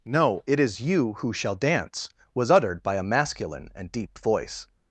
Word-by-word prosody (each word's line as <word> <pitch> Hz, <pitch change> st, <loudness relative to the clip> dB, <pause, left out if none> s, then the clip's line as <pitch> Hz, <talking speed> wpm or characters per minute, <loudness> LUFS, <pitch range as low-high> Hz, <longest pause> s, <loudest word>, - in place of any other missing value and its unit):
"No, 155 Hz, +8 st, +3 dB
it 140 Hz, +1 st, +3 dB
is 115 Hz, -7 st, +2 dB
you 135 Hz, -, +1 dB
who 115 Hz, +3 st, -4 dB
shall 100 Hz, -2 st, -2 dB
dance!" 95 Hz, -, -1 dB, 0.2 s
was 125 Hz, +2 st, -1 dB
uttered 170 Hz, -, +5 dB
by 100 Hz, 0 st, -1 dB
a 95 Hz, -, -2 dB
masculine 140 Hz, +9 st, -1 dB
and 90 Hz, -3 st, -13 dB
deep 105 Hz, -6 st, -8 dB
voice. -, -, -2 dB
115 Hz, 185 wpm, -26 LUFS, 100-145 Hz, 0.2 s, uttered